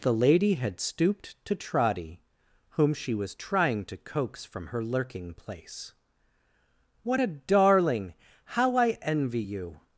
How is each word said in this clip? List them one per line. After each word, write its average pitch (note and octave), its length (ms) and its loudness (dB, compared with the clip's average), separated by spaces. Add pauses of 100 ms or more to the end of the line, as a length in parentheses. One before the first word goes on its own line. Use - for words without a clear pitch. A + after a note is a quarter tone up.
The B2+ 120 2
lady E3 420 4
had B2 240 -4
stooped - 560 -2 (100)
to - 80 -2
Trotty, F#2 680 -2 (480)
whom D3+ 240 4
she - 180 -4
was G2+ 220 -4
trying C3+ 500 0
to - 120 -10
coax - 480 -6
from F2 220 -10
her A#2 160 -4
lurking A2+ 520 -4
place. - 580 -14 (1080)
"What B3+ 180 0
a B3+ 60 2
darling! E3+ 880 2 (300)
How B3+ 340 0
I A#3 240 2
envy C3+ 400 0
you!" F#2 400 -8 (160)